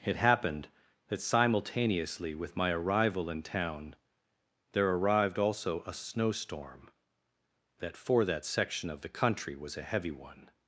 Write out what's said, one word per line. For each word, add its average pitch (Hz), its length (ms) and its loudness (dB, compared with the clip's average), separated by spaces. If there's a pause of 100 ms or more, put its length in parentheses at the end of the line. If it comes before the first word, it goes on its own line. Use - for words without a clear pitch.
It 98 120 2
happened 95 520 4 (420)
that 101 120 -4
simultaneously 107 1120 2
with 82 220 -8
my 90 160 2
arrival 92 580 2
in 80 140 -4
town 78 520 -4 (760)
there 101 160 4
arrived 98 500 4
also 104 440 0
a 90 100 -8
snowstorm - 960 -4 (880)
that 85 180 -8
for 120 280 2
that 82 200 -2
section - 460 -2
of 76 100 -8
the - 80 -10
country 104 480 -2
was 73 200 -10
a 78 60 -8
heavy 85 300 -2
one. 67 380 -16 (160)